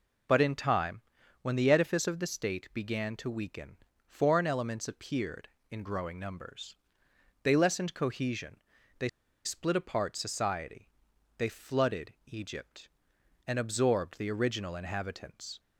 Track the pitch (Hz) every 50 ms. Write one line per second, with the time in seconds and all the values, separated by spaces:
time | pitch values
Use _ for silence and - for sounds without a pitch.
0 | _ _ _ _ _ - 131 127 143 143 139 - - 139 120 95 85 85 98 110
1 | _ _ _ _ _ _ _ _ _ 127 127 127 127 131 147 156 170 - - 170
2 | - 180 170 175 175 175 - - - 101 95 92 - - - 117 107 107 113 110
3 | 107 107 110 - - 127 113 110 107 98 - - 73 69 - _ - _ _ _
4 | _ _ - - 143 147 156 170 175 160 139 127 120 117 113 110 - - - _
5 | - - 147 131 107 82 67 - - - _ _ _ _ 117 110 101 95 101 95
6 | 90 85 85 90 98 98 95 87 - - - - - - - _ _ _ _ _
7 | _ _ _ _ _ _ _ _ _ 135 139 151 170 180 - - 180 170 - -
8 | 151 127 - - 135 127 120 - - 78 - _ _ _ _ _ _ _ _ _
9 | 127 123 _ _ _ _ _ _ _ - - _ - 165 175 185 - - - 113
10 | 101 90 - - - 110 - - 113 101 95 85 82 - - - - _ _ _
11 | _ _ _ _ _ _ _ - 120 110 - - - - 131 131 131 127 107 85
12 | 76 - _ _ _ - 113 110 104 - - 71 - _ _ - - _ _ _
13 | _ _ _ _ _ _ _ _ _ - 123 123 117 110 104 110 131 127 117 98
14 | 87 90 - - 107 104 107 104 120 123 117 113 98 90 85 87 92 - 98 101
15 | 98 95 92 - - - _ - - - - - _ _ _